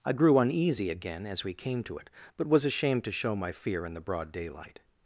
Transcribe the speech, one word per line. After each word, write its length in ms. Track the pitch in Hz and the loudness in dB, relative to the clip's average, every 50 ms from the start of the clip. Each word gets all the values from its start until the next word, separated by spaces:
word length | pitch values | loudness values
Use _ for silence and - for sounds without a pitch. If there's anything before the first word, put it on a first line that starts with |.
| _ | _
"I 100 | 139 135 | -4 2
grew 260 | 127 160 160 139 135 | 4 6 8 8 8
uneasy 500 | 120 123 160 170 170 175 139 104 101 87 | 6 4 2 2 0 0 0 0 -2 -4
again 360 | 80 90 92 87 82 85 101 | -4 -6 -8 -8 -8 -8 -8
as 180 | 104 98 - - | -6 -6 -6 -6
we 100 | 95 90 | -6 -8
came 300 | - - 131 127 123 113 | -6 -6 -6 -4 -4 -6
to 140 | - 82 | -8 -10
it, 120 | - - - _ - - - _ | -12 -12 -16 _ -20 -20 -18 _
but 100 | - 160 | -6 2
was 180 | 151 156 151 143 | 4 4 4 4
ashamed 380 | 143 - - - 139 131 123 - | 2 0 0 0 2 2 0 0
to 80 | 110 | -2
show 240 | 98 - - 117 107 | -6 -2 -2 -2 -2
my 160 | 101 92 87 | -2 -4 -6
fear 340 | 85 - - 110 95 85 85 | -6 -6 -4 -4 -4 -2 -4
in 80 | 85 82 | -6 -10
the 80 | 82 | -10
broad 300 | 82 98 92 82 82 80 | -6 -4 -4 -4 -4 -6
daylight. 480 | 80 87 85 82 73 76 78 76 _ - _ _ _ _ _ | -8 -8 -8 -8 -10 -12 -16 -16 _ -20 _ _ _ _ _